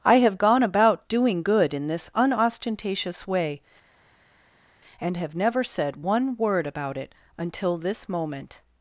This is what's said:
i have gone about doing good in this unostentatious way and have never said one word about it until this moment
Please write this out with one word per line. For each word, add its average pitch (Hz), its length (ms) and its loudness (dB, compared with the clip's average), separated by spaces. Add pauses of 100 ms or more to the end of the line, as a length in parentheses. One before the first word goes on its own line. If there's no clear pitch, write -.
i 214 120 6
have 233 240 4
gone 233 240 4
about 202 460 4
doing 226 340 0
good 196 320 2
in 143 100 -4
this 160 300 -4
unostentatious 220 1120 -2
way 165 340 -2 (1400)
and 180 160 -4
have 160 180 -8
never 226 260 0
said 147 440 -6
one 240 320 -2
word 196 320 0
about 139 280 -8
it 135 160 -10 (260)
until 175 400 -4
this 180 300 -6
moment 151 540 -8 (180)